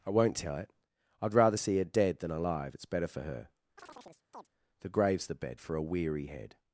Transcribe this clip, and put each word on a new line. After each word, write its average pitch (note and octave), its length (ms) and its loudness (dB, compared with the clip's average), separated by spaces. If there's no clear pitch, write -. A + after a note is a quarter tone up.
I - 40 -6
won't A2 280 4
telL D2+ 260 -6
it G2+ 100 -14
I'd G#2 140 -2
rather A2+ 220 8
see G2+ 240 0
her F#2 80 2
dead F#2 340 2
than E2+ 100 -6
alive; D#2 440 -2
it's - 100 -18
better E2+ 240 -4
for - 140 -10
her. C2+ 280 -10
The - 80 -12
grave's G2 380 2
the - 80 -8
bed B1 260 -10
for - 160 -6
a D#2 80 -2
weary D#2 460 -2
head." B1+ 280 -14